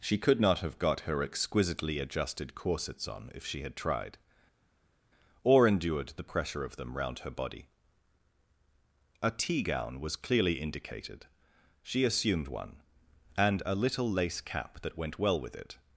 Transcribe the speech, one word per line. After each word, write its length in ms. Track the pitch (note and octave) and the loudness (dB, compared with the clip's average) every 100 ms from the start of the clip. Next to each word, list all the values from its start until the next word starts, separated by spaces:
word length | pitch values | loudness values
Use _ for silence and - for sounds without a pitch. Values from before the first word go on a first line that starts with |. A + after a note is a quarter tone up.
She 140 | - G#2+ | 0 2
could 240 | - C3 | 4 6
not 180 | G#2 F2 | 6 4
have 200 | E2 - | 0 0
got 220 | E2+ C#2+ | 0 0
her 200 | - D2 | -2 -2
exquisitely 760 | C2+ - - G#2+ F2 D#2+ E2 D2 | -2 -4 0 2 2 0 -4 -4
adjusted 560 | C2+ D#2 D2 - C#2+ | -2 -2 -4 -4 -8
corsets 520 | - F#2 E2 - - - | -4 -2 -2 -4 -8 -8
on 240 | G#1 A1+ | -8 -12
if 100 | - | -12
she 160 | - C#2+ | -8 -6
had 140 | C#2 | -8
tried, 420 | - E2 B1+ G1+ - _ _ _ _ _ _ _ _ _ _ _ _ | -4 -2 -2 -4 -14 _ _ _ _ _ _ _ _ _ _ _ _
or 240 | B2 C3+ A#2 | 8 10 10
endured 460 | G2 E2 D2+ C2+ - | 6 2 -2 -4 -12
the 80 | |
pressure 400 | D2+ E2+ D2+ D2 | -4 -4 -2 -6
of 140 | C2 - | -6 -8
them 180 | B1 C2 | -8 -4
round 240 | C2 B1+ | -4 -6
her 100 | C2+ | -10
body. 380 | B1+ C2 - - _ _ _ _ _ _ _ _ _ _ _ _ _ _ _ | -6 -6 -8 -18 _ _ _ _ _ _ _ _ _ _ _ _ _ _ _
A 80 | A2+ | -4
tea 320 | A#2 - E3 | -2 0 0
gown 380 | F2 C2+ A#1 B1+ | 2 -2 -2 -6
was 160 | D#2 - | -6 -6
clearly 380 | - B2 F#2 | 2 4 4
indicated. 720 | D2 D2+ - - G#1+ - G1+ - _ _ _ _ _ | 2 -2 -6 -10 -12 -12 -16 -20 _ _ _ _ _
She 220 | - B2+ | -4 0
assumed 440 | B2+ - A2+ F2 C2+ | 2 2 2 0 -2
one, 300 | A1+ G1+ - _ _ _ _ _ - | -8 -10 -14 _ _ _ _ _ 2
and 240 | G#2 G2 - | 2 2 -2
a 80 | |
little 340 | G2 B2+ - A#2+ | 0 0 0 0
lace 320 | F#2+ F2 - | 2 0 -2
cap 400 | - D2 - - | -6 -8 -8 -8
that 140 | D#2+ - | -8 -6
went 220 | D#2 - | -6 0
well 200 | G2+ E2+ | 2 2
with 180 | A#1+ - | -2 -12
it. 220 | G1+ - _ | -14 -18 _